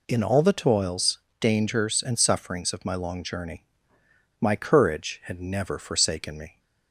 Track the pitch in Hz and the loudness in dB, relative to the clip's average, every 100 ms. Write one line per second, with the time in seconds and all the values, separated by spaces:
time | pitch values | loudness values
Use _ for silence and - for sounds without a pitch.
0 | - 120 98 131 180 196 - 104 92 90 | 0 0 4 4 4 2 2 2 2 0
1 | - - _ _ 113 107 107 117 107 - | -2 -2 _ _ 2 2 2 0 0 -2
2 | - 117 - 95 - 90 87 - 98 92 | -2 0 2 2 -2 -6 -6 -6 -6 -4
3 | 87 90 87 90 85 78 _ _ _ _ | -4 -6 -8 -8 -8 -12 _ _ _ _
4 | _ _ _ _ 107 104 - 156 98 78 | _ _ _ _ 0 0 4 6 6 0
5 | - - - 90 90 98 92 71 - 85 | -8 -12 -10 -8 -4 -4 -4 -8 -4 -2
6 | - 80 - 76 76 _ _ _ _ | 0 -2 -8 -12 -14 _ _ _ _